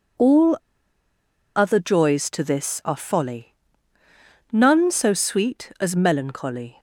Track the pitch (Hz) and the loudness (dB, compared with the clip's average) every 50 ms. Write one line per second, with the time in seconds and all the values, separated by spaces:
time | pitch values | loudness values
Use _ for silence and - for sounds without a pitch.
0 | _ _ _ - 240 262 285 302 330 330 320 - _ _ _ _ _ _ _ _ | _ _ _ 2 4 4 6 6 4 4 0 -2 _ _ _ _ _ _ _ _
1 | _ _ _ _ _ _ _ _ _ _ _ 202 202 196 220 208 175 - 202 170 | _ _ _ _ _ _ _ _ _ _ _ 0 0 2 0 -2 0 0 2 2
2 | 160 147 143 143 - - - - 147 151 143 143 - - - - _ - 151 - | 4 2 2 0 -2 -6 -6 -6 -4 -2 -4 -4 -4 -8 -10 -8 _ -6 -6 -6
3 | - - 208 175 139 127 120 117 120 _ _ _ _ _ _ _ _ _ _ _ | -6 -4 -4 -2 -2 -4 -10 -12 -16 _ _ _ _ _ _ _ _ _ _ _
4 | _ _ _ _ _ _ _ _ _ _ - 220 247 269 311 320 349 359 349 - | _ _ _ _ _ _ _ _ _ _ 2 4 4 6 6 4 2 0 -2 0
5 | - 214 196 - - - - 202 202 254 - _ - - - _ 196 175 185 180 | 0 0 0 0 -4 -2 -2 -2 -2 -2 -6 _ -18 -20 -8 _ -6 -2 0 0
6 | 180 180 156 139 135 135 131 - - 135 123 123 120 117 - _ | 2 2 0 0 -4 -8 -10 -10 -10 -8 -8 -8 -12 -14 -18 _